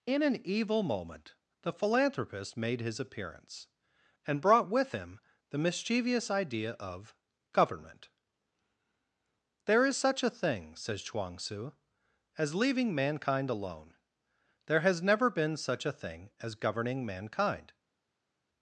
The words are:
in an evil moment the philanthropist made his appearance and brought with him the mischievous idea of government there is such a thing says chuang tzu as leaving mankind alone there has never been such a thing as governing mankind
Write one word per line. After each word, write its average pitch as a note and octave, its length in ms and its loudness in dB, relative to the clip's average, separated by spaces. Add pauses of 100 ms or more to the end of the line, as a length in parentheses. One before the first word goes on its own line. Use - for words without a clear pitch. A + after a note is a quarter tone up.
in C#4+ 180 2
an C4+ 200 2
evil G#3+ 380 0
moment F2 540 -4 (260)
the E3+ 120 -2
philanthropist G#3 840 0
made A#2 240 0
his A2+ 180 -4
appearance - 680 -10 (580)
and C#3+ 160 0
brought G3+ 260 6
with C4 260 0
him F#2 280 -8 (300)
the - 80 -6
mischievous A3+ 760 0
idea A#2+ 480 -2
of G2 360 -12 (360)
government - 560 2 (1600)
there A#3 220 6
is C4+ 100 0
such C4+ 260 2
a A#3+ 80 2
thing F2+ 460 -2
says G#2 260 -6
chuang F#2 360 -4
tzu A2 340 -8 (680)
as D#3 160 0
leaving A#3+ 400 0
mankind C3+ 560 0
alone F2+ 460 -6 (720)
there D#3 140 4
has F3 200 2
never G#3+ 300 4
been D#3 260 0
such - 260 -4
a D3 80 -2
thing F2 380 -10 (120)
as A2+ 120 -6
governing A#2 500 -2
mankind G#2+ 720 -4 (880)